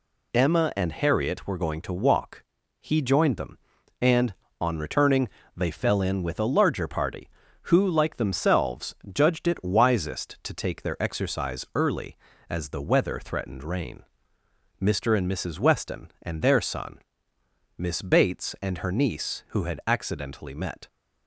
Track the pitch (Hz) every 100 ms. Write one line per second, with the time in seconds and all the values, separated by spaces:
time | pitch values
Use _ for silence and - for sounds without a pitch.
0 | _ _ _ 117 139 170 160 - 87 -
1 | 147 107 71 90 - 90 82 78 - 92
2 | 123 107 - - _ _ _ _ - 156
3 | 123 139 160 104 76 - _ _ _ _
4 | 123 123 123 - _ _ 85 80 76 -
5 | 143 135 127 - - - 90 - 123 101
6 | 95 98 87 82 110 160 190 107 80 -
7 | 71 50 - _ _ _ - 175 196 160
8 | 156 - 107 92 196 143 65 62 - -
9 | 101 - 151 - 170 170 90 101 127 120
10 | 76 62 - - - - 92 82 82 76
11 | 113 - 95 - 69 64 - 127 156 80
12 | 50 - - _ _ 85 71 76 76 131
13 | - 64 - 76 - 65 73 90 62 50
14 | - _ _ _ _ _ _ _ 98 104
15 | 117 107 90 95 90 82 131 107 - 57
16 | 55 _ - 80 127 135 - 71 50 50
17 | _ _ _ _ _ _ _ - 90 -
18 | 92 170 101 - - - 98 92 95 98
19 | 139 76 - - _ 107 85 82 - 120
20 | - 80 69 - 71 69 90 - - _
21 | _ _